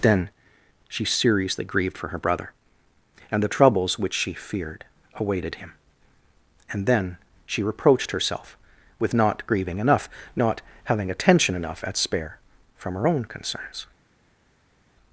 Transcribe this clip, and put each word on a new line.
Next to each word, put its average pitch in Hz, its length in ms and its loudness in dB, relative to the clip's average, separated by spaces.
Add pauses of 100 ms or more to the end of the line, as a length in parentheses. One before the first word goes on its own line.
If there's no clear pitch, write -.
Then 101 280 4 (580)
she - 180 -6
seriously 101 600 0
grieved 92 320 -2
for - 120 -10
her 85 80 -8
brother, 87 360 -2 (800)
and 107 100 0
the 104 60 0
troubles 101 500 4
which 98 160 -2
she - 200 -4
feared 82 500 -8 (320)
awaited 95 400 -2
him; 87 180 -18 (960)
and 98 140 -2
then 98 320 0 (280)
she - 180 -4
reproached 127 480 4
herself - 460 -6 (420)
with 110 140 0
not 110 320 2
grieving 92 340 0
enough 123 300 2 (260)
not 117 260 0 (240)
having 104 240 0
attention 98 460 4
enough 82 300 -8
at - 120 -6
spare - 420 -4 (380)
from 90 180 -6
her 101 120 0
own 151 200 0
concerns. - 600 -12 (1300)